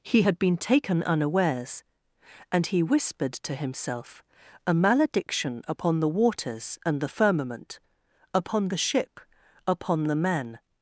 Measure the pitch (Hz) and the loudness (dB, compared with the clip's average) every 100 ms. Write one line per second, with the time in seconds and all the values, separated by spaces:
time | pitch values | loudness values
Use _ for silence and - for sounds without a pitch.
0 | - 233 208 180 185 175 - 277 - 165 | 4 4 4 2 2 0 2 2 4 0
1 | - 160 147 180 175 127 120 - _ _ | 2 0 2 2 2 0 -6 -14 _ _
2 | _ _ - - - 180 170 185 165 294 | _ _ -20 -20 -2 -2 0 0 2 2
3 | - - 135 - - 139 139 131 - 120 | 0 -4 -6 -6 -10 -6 -6 -6 -6 -8
4 | - - _ _ - - - 165 196 254 | -10 -20 _ _ -20 -8 0 2 4 4
5 | 311 - - - 139 120 - - 170 160 | 2 0 -4 -6 -4 -6 -8 -2 0 2
6 | 156 175 233 220 135 113 - - 170 143 | 0 2 2 0 -8 -8 -12 -6 -4 -2
7 | 143 - 214 170 127 117 - - _ _ | -4 2 2 2 -2 -10 -14 -20 _ _
8 | _ _ _ - 175 220 190 185 - 269 | _ _ _ -2 0 -2 -2 -2 -2 -2
9 | - - - _ _ _ - 180 - 160 | -4 -12 -20 _ _ _ -4 -4 0 0
10 | 151 151 180 165 120 113 _ _ | 2 0 0 -2 -4 -14 _ _